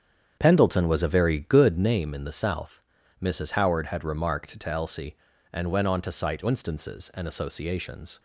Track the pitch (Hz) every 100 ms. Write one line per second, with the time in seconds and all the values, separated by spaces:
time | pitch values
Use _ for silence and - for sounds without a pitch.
0 | _ _ _ _ 151 175 107 98 85 80
1 | 82 90 85 78 73 135 127 85 104 113
2 | 76 71 71 - 107 87 - - _ _
3 | _ _ 92 - 90 - 98 82 73 85
4 | 78 76 82 73 - - - 80 82 -
5 | 71 - _ _ _ - 87 95 101 92
6 | 90 - 78 80 107 131 - 78 - 50
7 | - - 85 - 73 - 80 90 - -
8 | - -